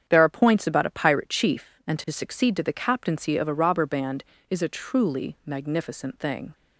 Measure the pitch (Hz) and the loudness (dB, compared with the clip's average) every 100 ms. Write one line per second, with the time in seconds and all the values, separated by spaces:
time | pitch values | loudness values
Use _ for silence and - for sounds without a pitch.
0 | _ 165 160 - 233 214 - 156 156 - | _ 6 6 6 4 4 2 0 -2 2
1 | 160 143 - - 175 127 - _ - 156 | 2 2 -2 0 0 0 -6 _ -6 -4
2 | - - - - 254 185 160 - - 254 | -4 -8 -8 0 0 0 -4 -4 -4 -2
3 | - 156 - 147 151 147 165 175 151 143 | -2 -4 -2 -2 -2 0 2 2 -2 -2
4 | 135 135 - _ _ 180 165 - - 262 | -4 -6 -10 _ _ -4 -4 -6 -4 0
5 | 202 131 - - - 139 147 160 - - | 0 -2 -6 -10 -8 -8 -4 -4 -6 -10
6 | 135 - 147 127 - - _ | -12 -8 -6 -6 -10 -18 _